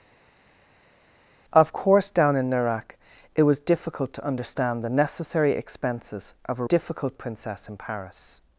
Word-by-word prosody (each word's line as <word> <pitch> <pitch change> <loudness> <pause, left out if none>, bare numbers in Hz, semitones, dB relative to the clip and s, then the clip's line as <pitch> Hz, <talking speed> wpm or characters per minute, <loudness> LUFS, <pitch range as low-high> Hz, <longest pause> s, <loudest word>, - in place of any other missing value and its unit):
Of 160 -1 +7
course 200 +2 +4
down 150 -7 +4
in 130 -1 0
Nerac 120 -3 -2 0.4
it 155 - +5
was 145 -1 +4
difficult 150 -4 -1
to - - -7
understand 125 -3 -1
the 115 - -4
necessary 150 +2 +2
expenses 120 -5 -4
of 125 -1 -4
a - - -2
difficult 140 -1 -1
princess 110 -6 -6
in 105 - -12
Paris. 95 - -6
130 Hz, 135 wpm, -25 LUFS, 115-155 Hz, 0.4 s, Of